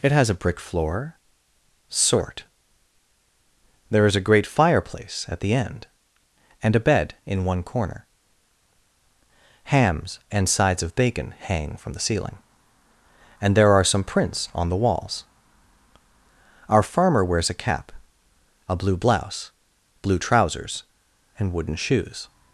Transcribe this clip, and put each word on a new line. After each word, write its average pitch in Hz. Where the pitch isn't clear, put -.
It 139
has 139
a 98
brick 87
floor; 90
sort -
there 107
is 101
a 101
great 107
fireplace -
at -
the 101
end 107
and 113
a 117
bed 110
in 95
one 90
corner. 95
Hams 95
and 98
sides 95
of 82
bacon 92
hang 76
from -
the -
ceiling, -
and 101
there 104
are 98
some 98
prints -
on 85
the 87
walls. 104
Our 110
farmer 165
wears 85
a 90
cap, -
a 90
blue 95
blouse, 98
blue 95
trousers, -
and 98
wooden 80
shoes. -